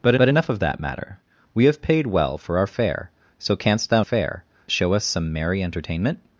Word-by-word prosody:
But 120 0 +5
but 130 0 +6
enough 160 +4 +3
of - - -1
that - - -1
matter. - - -8 0.3
We 115 +4 +5
have 150 +1 +3
paid 160 -5 +2
well 95 - +1
for 85 +1 -4
our 95 - +3
fare, - - -3 0.3
so - - 0
canst 105 +1 +1
thou 115 -1 +5
fare 105 - -2 0.3
show 90 +1 +2
us 105 +2 +1
some 80 -1 -1
merry 85 +5 -2
entertainment? 85 -1 -4
105 Hz, 205 wpm, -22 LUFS, 90-125 Hz, 0.3 s, but